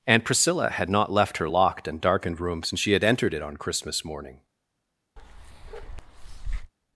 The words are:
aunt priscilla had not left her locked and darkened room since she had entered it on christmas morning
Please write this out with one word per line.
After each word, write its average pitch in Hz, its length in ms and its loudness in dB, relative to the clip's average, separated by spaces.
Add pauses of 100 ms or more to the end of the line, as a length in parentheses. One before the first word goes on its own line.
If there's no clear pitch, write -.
aunt 113 180 6
priscilla 156 440 2
had 87 200 -2
not 104 220 2
left 101 260 2
her 85 100 -2
locked 87 420 2
and 78 120 -6
darkened 90 400 2
room 85 240 -4
since - 160 -6
she 104 140 2
had 95 100 4
entered 110 300 2
it 76 80 -4
on 73 160 -10
christmas - 480 -6
morning 71 360 -12 (2500)